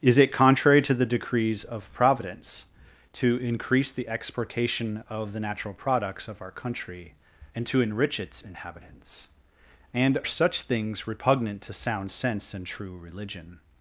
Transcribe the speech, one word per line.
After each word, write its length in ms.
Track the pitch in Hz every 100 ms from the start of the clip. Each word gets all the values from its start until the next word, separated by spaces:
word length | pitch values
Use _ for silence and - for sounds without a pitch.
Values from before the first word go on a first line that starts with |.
Is 160 | 131 123
it 140 | 131
contrary 500 | - 131 135 147 143
to 120 | 143
the 100 | 123
decrees 580 | 120 117 - 120 110 107
of 300 | - 113 -
Providence, 720 | - 123 127 92 90 - - - _ - _ _
to 240 | - 123 123
increase 540 | 123 117 - 127 135
the 180 | - 113
exportation 960 | 113 - - 113 - 120 - 113 107 -
of 220 | 110 107
the 80 | 104
natural 360 | 107 101 104
products 520 | 95 135 127 101 - -
of 140 | 101
our 80 | 92
country, 640 | - 123 117 - 90 82 _ _ _ -
and 140 | 113 117
to 140 | 131
enrich 380 | 113 107 147 -
its 220 | 92 -
inhabitants, 840 | - 92 87 - - 71 - - - _ _ _ _ _ _
and 240 | 120 131 131
such 380 | - - 170 -
things 440 | - 117 110 107 -
repugnant 540 | 107 131 135 113 101
to 120 | -
sound 380 | - - 107 95
sense 420 | - 127 104 -
and 140 | 95 90
true 320 | - 98 90
religion? 580 | 85 90 101 95 80 87 _ _